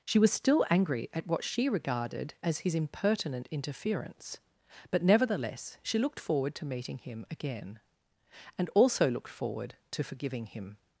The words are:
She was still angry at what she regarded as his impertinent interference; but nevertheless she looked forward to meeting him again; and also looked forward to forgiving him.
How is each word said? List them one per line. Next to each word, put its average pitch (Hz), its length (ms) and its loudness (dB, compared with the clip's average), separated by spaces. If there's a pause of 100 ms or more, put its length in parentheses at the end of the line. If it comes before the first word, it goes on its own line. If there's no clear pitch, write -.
She - 140 4
was 208 140 6
still 294 360 4
angry 165 440 2
at 160 140 -4
what 165 160 0
she 262 260 -2
regarded 127 720 -2
as 165 180 0
his 165 160 0
impertinent 156 760 -2
interference; - 880 -6 (500)
but - 140 2
nevertheless 180 800 2
she - 160 0
looked 277 200 -2
forward 143 360 0
to - 100 -8
meeting 131 320 -6
him 117 320 -10
again; 110 500 -6 (800)
and 180 120 0
also 196 420 6
looked - 180 -6
forward 113 460 -6 (160)
to - 120 -4
forgiving 123 440 -6
him. 101 320 -12 (220)